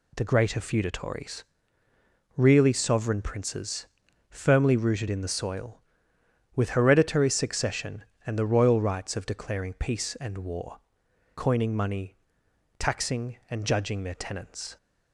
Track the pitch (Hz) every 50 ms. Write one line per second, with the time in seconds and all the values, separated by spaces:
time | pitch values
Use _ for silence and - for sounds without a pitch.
0 | _ _ - - 117 - 135 113 113 110 - 113 - - - 110 95 87 - -
1 | - - - - - - - - - _ _ _ _ _ _ _ _ _ _ _
2 | _ _ _ _ _ _ _ - 127 131 139 143 135 135 123 - - - 120 113
3 | 110 117 107 101 101 - - 101 95 - - 104 101 - - - - _ _ _
4 | _ _ _ _ _ _ - - - 147 139 135 139 135 131 113 110 117 110 101
5 | 113 98 101 95 95 90 - - - 95 95 98 107 113 107 _ _ _ _ _
6 | _ _ _ _ _ _ _ _ _ _ _ 131 120 - - 127 120 127 143 156
7 | 156 - - 156 139 135 - - 139 131 - - - 104 - - - 104 101 107
8 | - _ _ _ _ - 110 107 110 107 117 120 120 123 117 110 107 104 95 92
9 | - - - - 92 - 101 - - - 107 98 95 95 92 _ - - 120 104
10 | - - - - 139 110 98 98 92 90 85 85 - - - - _ _ _ _
11 | _ _ _ _ _ _ _ - - 135 127 117 113 110 110 107 101 98 101 98
12 | 95 92 _ _ _ _ _ _ _ _ _ _ _ _ _ _ - 143 123 -
13 | - - 131 120 120 127 120 _ _ _ 123 110 104 - 120 104 98 - 110 98
14 | 95 90 87 _ - - 101 90 - - - - - - - _ _ _ _ _
15 | _ _